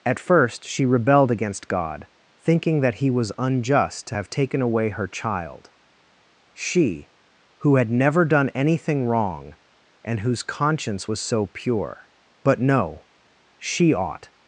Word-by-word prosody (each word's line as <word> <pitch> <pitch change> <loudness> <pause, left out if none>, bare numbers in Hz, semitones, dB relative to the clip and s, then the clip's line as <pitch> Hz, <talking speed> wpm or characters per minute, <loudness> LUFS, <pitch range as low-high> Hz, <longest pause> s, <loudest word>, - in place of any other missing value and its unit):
At 125 +1 0
first 170 -10 +3
she 140 - -2
rebelled 130 +2 +5
against 105 -4 -4
God, - - -5 0.3
thinking 165 -2 +1
that 125 -4 +2
he 135 +4 0
was 120 -4 -1
unjust 130 +1 0
to - - -8
have 100 -3 -5
taken 140 0 -1
away 115 -3 0
her 100 - -5
child - - -7 0.9
she 75 - 0 0.5
who 145 -3 +4
had 125 -4 +3
never 145 +8 +4
done 145 -4 +3
anything 150 0 0
wrong, 95 -12 -2 0.5
and 115 -1 -4
whose 120 -2 -1
conscience 145 -10 -2
was 110 0 -5
so 110 -5 -1
pure! 110 +2 -5 0.3
But 135 -4 +3
no! 125 - +1 0.5
she 170 -3 +2
ought - - -4
125 Hz, 140 wpm, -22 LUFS, 110-140 Hz, 0.9 s, rebelled